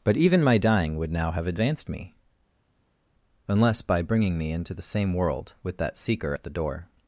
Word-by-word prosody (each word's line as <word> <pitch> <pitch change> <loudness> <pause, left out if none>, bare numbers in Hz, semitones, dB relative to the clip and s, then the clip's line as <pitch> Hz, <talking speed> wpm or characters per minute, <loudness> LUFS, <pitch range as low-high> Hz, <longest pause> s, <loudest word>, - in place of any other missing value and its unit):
But 105 - +3
even 180 +1 +5
my 125 -5 +6
dying 100 -7 +2
would 80 0 -4
now 80 -1 -1
have 85 0 -4
advanced 110 - -1
me, 95 -5 -10 1.3
unless 110 +3 +3
by 90 - +1
bringing 95 -1 0
me 80 0 -4
into 85 -1 -5
the - - -12
same 100 -3 +1
world 90 -1 -2
with - - -7
that - - -3
seeker 70 - 0
at 70 - -6
the - - -11
door. - - -6
95 Hz, 195 wpm, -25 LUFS, 85-110 Hz, 1.3 s, my